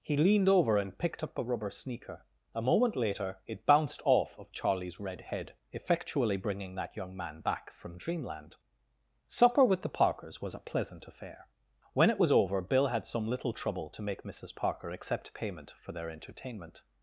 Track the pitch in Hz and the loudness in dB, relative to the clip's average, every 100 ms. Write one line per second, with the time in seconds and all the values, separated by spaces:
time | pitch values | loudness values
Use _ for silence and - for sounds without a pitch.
0 | - 147 175 208 190 196 123 104 98 - | 0 4 4 6 6 4 6 4 2 -2
1 | 135 - 151 - 120 117 104 - 135 120 | -4 -4 -6 -4 -2 -2 -2 -4 -6 -8
2 | - 85 _ _ _ 117 123 180 240 127 | -8 -14 _ _ _ -2 2 4 4 2
3 | 110 98 95 - - 104 - 147 147 - | 0 0 -4 -6 -10 -2 4 6 4 -2
4 | 147 120 82 - 101 - 104 95 90 - | 4 4 4 -8 -12 -2 0 0 -2 -6
5 | 101 90 - 101 85 - _ - - 175 | -6 -6 -6 -6 -6 -14 _ -12 -2 -2
6 | - 147 117 98 107 98 95 92 - - | 0 0 0 0 -2 -4 -6 -6 -8 -8
7 | 92 92 85 78 95 85 - - 87 87 | -8 -8 -8 -4 -4 -4 -8 -14 -12 -8
8 | - 170 110 78 78 - _ _ _ _ | -6 -4 -6 -8 -12 -20 _ _ _ _
9 | _ _ _ - 240 240 247 185 156 - | _ _ _ 6 6 8 4 4 -2 2
10 | 95 - 82 - 98 - - - 104 87 | 2 2 -10 -8 -8 -8 -4 -2 -2 -8
11 | - - 95 - - _ _ _ _ 127 | -16 -14 -14 -14 -20 _ _ _ _ 2
12 | 175 226 160 131 92 95 92 135 135 120 | 4 4 6 6 4 0 2 2 2 -2
13 | - 117 110 123 131 - 110 92 80 - | -2 -4 -2 -2 -2 -2 -4 -4 -6 -6
14 | 104 98 101 - - - 98 - 87 90 | -6 -6 -8 -10 -12 -2 -2 -2 -8 -6
15 | - 120 - - 107 85 73 - - 85 | -4 -4 -6 -8 -6 -6 -14 -14 -10 -8
16 | 82 80 - - 131 113 85 - _ _ | -8 -8 -14 -12 -12 -10 -14 -16 _ _